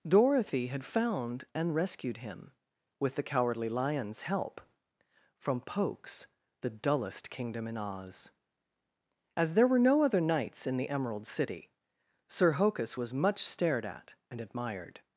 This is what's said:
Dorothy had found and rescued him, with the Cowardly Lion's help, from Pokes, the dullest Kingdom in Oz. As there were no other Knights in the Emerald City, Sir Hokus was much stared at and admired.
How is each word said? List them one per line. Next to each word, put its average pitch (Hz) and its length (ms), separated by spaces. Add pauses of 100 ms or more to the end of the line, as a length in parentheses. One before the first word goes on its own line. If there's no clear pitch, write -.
Dorothy 202 600
had 143 160
found 139 680
and 160 220
rescued 151 420
him, 110 360 (460)
with 135 180
the 143 60
Cowardly 120 460
Lion's 123 540
help, - 400 (760)
from 127 220
Pokes, - 680 (340)
the 127 80
dullest 110 600
Kingdom 117 380
in 113 100
Oz. 98 540 (1040)
As 165 200
there 233 120
were 254 120
no 269 240
other 214 180
Knights 160 460
in 131 100
the 127 120
Emerald 120 380
City, 110 420 (600)
Sir 170 240
Hokus 156 440
was 120 160
much 175 280
stared 135 460
at 82 280 (160)
and 120 100
admired. 107 600 (160)